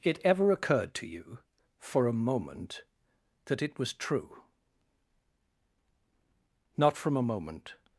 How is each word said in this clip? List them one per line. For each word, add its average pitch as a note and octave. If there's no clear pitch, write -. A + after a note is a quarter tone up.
"It E3
ever F#3+
occurred B2+
to -
you E2+
for -
a A#2
moment A2+
that -
it D3
was B2
true?" -
"Not D3
from D3
a C3
moment." E2+